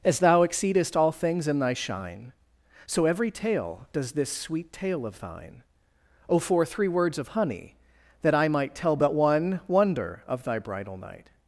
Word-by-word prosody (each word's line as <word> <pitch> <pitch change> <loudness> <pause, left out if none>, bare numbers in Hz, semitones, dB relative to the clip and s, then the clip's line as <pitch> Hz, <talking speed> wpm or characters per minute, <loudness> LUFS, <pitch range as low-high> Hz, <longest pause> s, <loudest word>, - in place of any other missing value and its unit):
As 185 - +3
thou 175 -1 +7
exceedest 175 0 +1
all 160 0 +5
things 165 0 -2
in 145 -1 +1
thy 125 -2 +1
shine, 100 +2 -8 0.5
So 170 - +1
every 215 +8 +1
tale, 185 - -4
does 135 -6 -4
this 145 -2 -2
sweet 160 0 -6
tale 180 -9 -4
of 105 -4 -10
thine. - - -15 0.7
O 170 - +5
for 170 0 +2
three 195 +4 -1
words 175 -2 0
of - - -6
honey, 220 -1 -4 0.5
that 155 -1 +4
I 155 +1 +4
might 140 -2 -1
Tell 160 -1 +1
but 145 -1 +3
one 150 +4 +2
wonder 190 -1 +1
of 130 0 -5
thy 115 -3 -2
bridal 100 -2 -9
night! 95 - -17
160 Hz, 180 wpm, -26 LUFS, 135-175 Hz, 0.7 s, thou